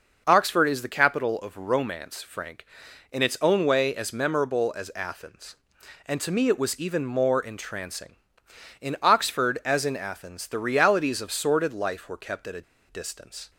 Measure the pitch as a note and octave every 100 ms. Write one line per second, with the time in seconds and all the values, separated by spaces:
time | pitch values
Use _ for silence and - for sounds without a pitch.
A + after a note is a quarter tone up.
0 | _ _ - F#3 - F3 D3+ C3 A#2+ -
1 | C#3+ C#3+ B2 A2+ G#2 G2 F#2+ C3 B2 E2
2 | D2+ - - - E2+ E2 _ - - -
3 | _ C3 B2+ - D#3 G3 D3+ C3+ C3+ -
4 | A2 A2+ C#3+ D#3 C3+ B2 A#2 - F#2+ F#2+
5 | F#2 - D#2 _ - - _ _ - -
6 | - C#3+ - A3+ B3+ F#3+ C3 - E3+ E3+
7 | C3 B2+ C3 C3 A2+ G#2+ - G#2 F2+ -
8 | - _ _ _ _ - - - C#3 C#3+
9 | E3+ G#3 - - B2 B2 B2+ C#3+ C#3+ C3+
10 | G2 F#2 F2+ F2+ - A2+ A#2 C3+ E3+ G3
11 | D3 A2 G#2 - D3 D#3 D#3+ G#2+ G2+ F#2
12 | - F2+ - G2 G#2 F2 - _ _ -
13 | - - - - -